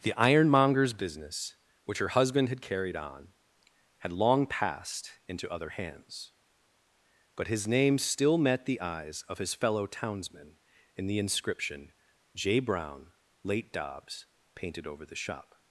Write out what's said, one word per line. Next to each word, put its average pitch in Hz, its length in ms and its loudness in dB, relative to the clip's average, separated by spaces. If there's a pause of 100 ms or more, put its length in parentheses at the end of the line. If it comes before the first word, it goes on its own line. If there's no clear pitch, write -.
The 107 100 0
ironmonger's 135 800 6
business, 78 640 -8 (280)
which - 140 -6
her 95 100 0
husband 131 400 4
had 123 120 -6
carried 95 340 -4
on, 71 380 -10 (680)
had - 120 -6
long 120 360 4
passed - 800 -4
into 90 240 -6
other 82 180 -6
hands; - 600 -10 (1040)
but 95 120 -4
his 107 200 -2
name 135 320 4
still 151 400 2
met 131 260 2
the 127 160 -2
eyes 80 420 -8
of - 140 -10
his 95 160 -4
fellow 107 320 0
townsmen 95 720 -8 (380)
in 95 100 -6
the 101 140 0
inscription, 90 760 -4 (400)
"J. 104 260 2
Brown, 80 540 -4 (300)
late 101 280 -2
Dobbs," - 540 -8 (300)
painted 80 320 -10
over 76 180 -12
the - 100 -18
shop. - 400 -10 (140)